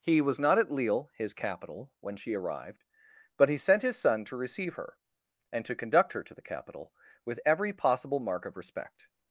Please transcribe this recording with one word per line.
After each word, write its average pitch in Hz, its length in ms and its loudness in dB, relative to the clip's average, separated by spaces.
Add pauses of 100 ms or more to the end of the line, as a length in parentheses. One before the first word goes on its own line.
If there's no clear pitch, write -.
He 160 180 4
was 139 200 2
not 147 180 4
at 226 140 0
Lille, 127 440 0
his 107 180 -4
capital, 92 640 -8
when 101 160 -8
she - 180 -6
arrived, 82 500 -6 (540)
but 139 120 8
he 147 80 0
sent 208 260 4
his 254 120 0
son 110 300 2
to 131 100 -10
receive 127 380 -6
her, - 240 -12 (540)
and 117 140 -4
to 123 100 -4
conduct 147 380 4
her - 100 -4
to - 100 -16
the - 80 -18
capital, - 500 -10 (320)
with 117 220 -6
every 185 260 2
possible 139 480 0
mark 95 260 -4
of 95 120 -8
respect. - 520 -12 (220)